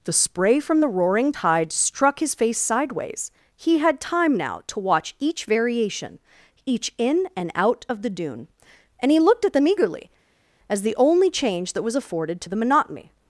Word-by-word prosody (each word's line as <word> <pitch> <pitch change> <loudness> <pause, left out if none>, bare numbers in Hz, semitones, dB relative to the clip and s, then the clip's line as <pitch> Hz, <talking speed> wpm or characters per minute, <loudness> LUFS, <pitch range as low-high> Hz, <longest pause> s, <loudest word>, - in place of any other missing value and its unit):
The 170 - -4
spray 195 - +4
from 310 +1 +1
the 305 - +4
roaring 205 +6 +1
tide 165 - 0
struck 280 +1 +2
his 315 -4 -1
face 230 0 0
sideways. 295 - -2 0.2
He 330 -1 +2
had 310 -3 +2
time 340 -3 +1
now - - -5
to 210 - -7
watch 165 -5 0
each 315 -1 -3
variation, 225 -1 -1 0.5
each 245 -1 -2
in 295 +11 +1
and 175 -3 -6
out 210 +8 0
of 235 -5 -6
the 245 - -3
dune, 175 -6 -9 0.5
and 255 +3 +1
he 315 - +6
looked 415 +5 +5
at 365 - -3
them 280 +2 +4
eagerly, 380 +1 0 0.6
as 205 -1 -1
the 220 +1 -2
only 340 +9 +5
change 190 - -2
that - - -4
was 230 +3 -3
afforded 170 - -4
to 175 - -12
the 195 - -6
monotony. 255 +7 0
240 Hz, 185 wpm, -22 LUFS, 195-305 Hz, 0.6 s, he